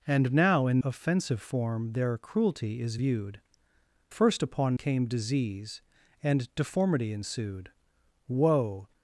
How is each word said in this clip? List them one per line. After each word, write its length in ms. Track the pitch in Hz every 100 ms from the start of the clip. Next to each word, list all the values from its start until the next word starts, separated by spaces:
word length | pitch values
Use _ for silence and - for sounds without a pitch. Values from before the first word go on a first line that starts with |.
| -
And 260 | 139 123
now, 340 | 143 185 170 131
in 120 | 127
offensive 580 | 131 - - 180 - 113
form, 520 | - 127 117 113 113
their 240 | 117 123 117
cruelty 640 | - 214 220 147 110 117
is 160 | 117
viewed 460 | 113 135 117 101 101 _ _ _ _ _ _ _
First 340 | - 226 -
upon 360 | 143 - 135
came 340 | 127 143 131 123
disease 760 | 123 107 139 117 98 107 - _ _ _ _
and 320 | 147 143 123
deformity 580 | - 143 180 190 151 110
ensued: 580 | 104 98 - 104 95 92 _ _ _ _ _ -
Woe! 600 | 127 160 147 110 98 98 _